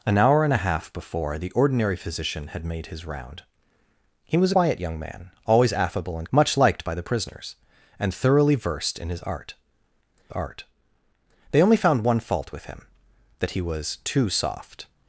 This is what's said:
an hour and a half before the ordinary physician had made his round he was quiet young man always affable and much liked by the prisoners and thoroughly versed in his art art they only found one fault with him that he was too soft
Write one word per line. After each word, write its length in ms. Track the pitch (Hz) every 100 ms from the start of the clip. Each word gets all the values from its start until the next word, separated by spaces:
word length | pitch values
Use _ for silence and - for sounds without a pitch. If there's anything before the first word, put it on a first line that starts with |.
an 140 | - 101
hour 260 | 120 151
and 80 | 151
a 140 | 120
half 260 | 92 82 -
before 440 | 87 - 85 73 78
the 140 | 90
ordinary 440 | 117 143 127 107
physician 520 | 90 95 82 80 - 73
had 180 | 87
made 220 | 82 82 78
his 180 | 80
round 380 | 85 71 62 - _ _ _ _ _ _ _ _
he 100 | _
was 160 | 160 185
quiet 280 | 196 170 -
young 220 | 87 80
man 300 | 78 - 90 _ -
always 260 | 113 123
affable 440 | 92 90 98 90 82
and 120 | 82
much 260 | 139 147 -
liked 260 | 123 -
by 120 | -
the 80 | 82
prisoners 520 | - 120 - - - - _ _ _ _
and 120 | 98
thoroughly 440 | - 131 143 147
versed 420 | 139 87 80 - -
in 120 | 85
his 120 | 85
art 320 | - 80 - - _ _ _ _ _ _ _
art 340 | - 80 - - _ _ _ _ _ _ _ _
they 100 | 139
only 160 | 190 220
found 260 | 175 131
one 160 | 110 117
fault 320 | - 87 -
with 140 | 76
him 220 | - - - _ _ _ _ _
that 120 | 90
he 100 | 95
was 360 | 85 78 76 -
too 340 | - 139 110
soft 560 | - 76 - - - - _